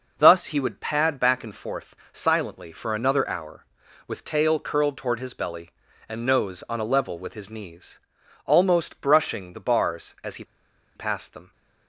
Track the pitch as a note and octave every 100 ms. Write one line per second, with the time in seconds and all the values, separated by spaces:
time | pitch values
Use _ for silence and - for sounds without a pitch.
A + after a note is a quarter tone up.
0 | _ _ D3+ F3+ - D3 C3 - - D3
1 | D#3+ C#3 B2+ B2+ A2+ - A2+ F2+ - -
2 | - - - E3 A#2+ F#2+ F2 - A2+ G#2+
3 | C3 C#3 - F2+ D#2 D#2+ _ _ _ -
4 | - A2+ - D3+ D#3 D#3+ - D3 D3 C3+
5 | C3 A#2 B2+ - F#2 E2+ F2 _ _ _
6 | - A2+ A#2+ C3+ G2+ F2+ - A2+ A2 C3+
7 | B2+ F2 F2+ A2 G2 A2 F#2+ E2 - -
8 | _ _ _ - - D#3 F#3+ F3 - -
9 | C#3 D3+ - G#2+ F#2 F2+ A2 A#2 F#2 E2+
10 | - - G#2+ - G#2+ _ _ _ _ -
11 | G#2+ G2+ - D#2+ F2+ _ _ _